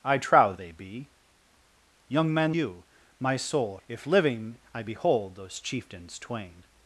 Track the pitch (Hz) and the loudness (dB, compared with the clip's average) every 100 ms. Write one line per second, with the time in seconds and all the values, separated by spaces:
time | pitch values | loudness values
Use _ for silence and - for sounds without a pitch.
0 | 131 139 - 156 110 92 87 80 95 113 | 2 0 8 8 8 2 -12 -14 -14 -14
1 | 143 _ _ _ _ _ _ _ _ _ | -14 _ _ _ _ _ _ _ _ _
2 | _ 139 160 156 160 165 131 87 - _ | _ 0 2 2 0 0 -4 -6 -20 _
3 | _ _ 131 131 - 151 110 95 - 113 | _ _ -2 -2 -2 0 -2 -6 -12 -12
4 | 139 190 151 117 110 117 _ 117 110 107 | 2 4 4 0 -8 -12 _ -10 -10 -2
5 | 175 123 98 92 95 - - 127 - 92 | 0 0 -2 -12 -14 -12 -8 -8 -10 -18
6 | 85 - - 117 90 85 - _ | -16 -18 -10 -10 -10 -20 -20 _